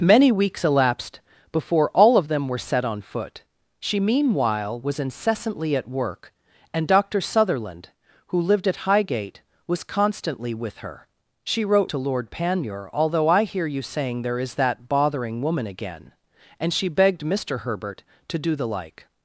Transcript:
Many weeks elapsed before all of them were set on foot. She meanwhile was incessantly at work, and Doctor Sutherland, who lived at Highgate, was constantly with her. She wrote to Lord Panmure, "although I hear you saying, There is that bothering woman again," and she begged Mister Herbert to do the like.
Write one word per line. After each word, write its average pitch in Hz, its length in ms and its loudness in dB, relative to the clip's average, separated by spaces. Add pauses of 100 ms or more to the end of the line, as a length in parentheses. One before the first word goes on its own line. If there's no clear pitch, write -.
Many 240 280 8
weeks 202 340 0
elapsed 135 540 2 (320)
before 156 400 0
all 226 260 8
of 156 100 2
them 143 200 -2
were 123 200 -6
set 127 160 0
on 107 200 -4
foot. - 400 -8 (360)
She - 200 -2
meanwhile 135 800 0
was 139 180 -4
incessantly 156 760 -2
at 131 120 -4
work, 123 460 -6 (400)
and 160 140 -2
Doctor 196 340 2
Sutherland, 123 680 -2 (400)
who 180 120 0
lived 190 260 2
at 180 100 -2
Highgate, 165 640 -2 (260)
was 170 160 -4
constantly 156 720 -2
with 113 220 -8
her. 82 280 -12 (380)
She - 200 -4
wrote 202 240 2
to 147 120 -4
Lord 131 300 -2
Panmure, 123 640 -4
"although 156 360 2
I 196 160 4
hear 180 220 -4
you 139 160 -4
saying, 123 400 -4
There 120 180 -2
is 127 140 -6
that 123 340 0
bothering 139 520 0
woman 147 240 -2
again," 92 460 -8 (480)
and 165 140 -2
she 185 160 -2
begged 190 360 2
Mister 156 340 -2
Herbert 104 440 -6 (240)
to 160 120 -4
do 156 180 0
the 131 100 -2
like. 92 400 -8 (180)